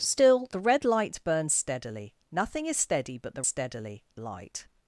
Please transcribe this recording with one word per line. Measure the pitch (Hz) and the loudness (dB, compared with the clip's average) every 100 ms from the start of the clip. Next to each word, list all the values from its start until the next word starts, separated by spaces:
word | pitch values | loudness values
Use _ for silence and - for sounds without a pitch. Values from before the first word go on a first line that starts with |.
Still, | - - 262 254 254 | 0 6 8 8 2
the | 185 | -2
red | 220 277 | 2 2
light | 262 226 214 - | 4 2 0 -4
burns | 175 160 156 | -2 0 2
steadily. | - - 127 120 110 104 _ _ | 0 0 -6 -8 -12 -14 _ _
Nothing | 165 220 311 | -4 -4 -4
is | 320 | -4
steady | 302 - 156 127 127 | -2 0 0 -2 -10
but | - | -12
the | - | -4
steadily | 127 - 127 117 107 104 _ - | -4 -4 -6 -8 -10 -12 _ -14
light. | 113 92 - - - _ | -10 -10 -12 -16 -16 _